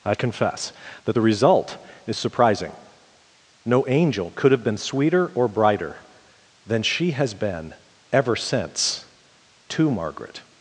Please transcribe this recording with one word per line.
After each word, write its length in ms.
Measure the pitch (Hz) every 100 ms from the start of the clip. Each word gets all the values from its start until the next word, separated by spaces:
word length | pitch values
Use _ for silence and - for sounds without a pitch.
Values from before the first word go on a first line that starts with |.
I 120 | 107
confess 580 | 101 123 - 104 - - - - -
that 100 | -
the 80 | 113
result 560 | 110 104 135 160 - - - - -
is 100 | 107
surprising. 560 | 113 - 117 101 82 - - _ _ _ _ _ _ _
No 200 | 113 123 131
angel 440 | 135 170 104 85
could 160 | - 139
have 120 | 131
been 140 | 113 107
sweeter 540 | - 135 151 180 175
or 140 | 123 123
brighter 480 | 107 107 101 80 - - - _ _ _ _
than 180 | - 113
she 280 | 110 - 175
has 220 | 135 135
been 420 | 101 104 85 80 - _ _ _
ever 220 | 127 123
since 720 | 110 - 131 80 - - - - _ _ _ _ _ _
to 220 | - 156
Margaret." 520 | 110 80 71 55 - - _